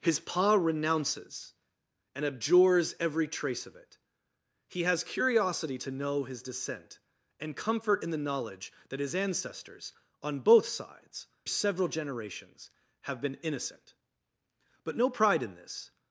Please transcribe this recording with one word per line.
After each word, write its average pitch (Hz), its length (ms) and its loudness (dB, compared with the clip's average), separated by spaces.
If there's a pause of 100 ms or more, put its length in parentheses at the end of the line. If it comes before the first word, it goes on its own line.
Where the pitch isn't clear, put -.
His 160 180 2
Pa 202 360 2
renounces 160 960 -2 (600)
and 143 100 -4
abjures 170 760 4
every 160 280 0
trace 135 400 -4
of 87 80 -18
it. - 240 -20 (680)
He 180 140 -4
has 175 220 2
curiosity 196 720 0
to 135 140 -8
know 143 320 -2
his 123 180 -8
descent 120 560 -10 (420)
and 156 160 -8
comfort 214 480 0
in 170 100 -4
the 160 60 -2
knowledge 135 540 -4 (180)
that 139 120 -6
his 143 120 -2
ancestors, 170 800 -6 (300)
on 147 160 -4
both 208 260 8
sides, - 600 -12 (220)
several 185 400 0
generations, 120 840 -8 (320)
have 131 180 -6
been 135 220 -4
innocent. 147 520 -6 (920)
But 151 120 -4
no 240 140 4
pride 202 320 4
in 98 140 -6
this. - 360 -16 (200)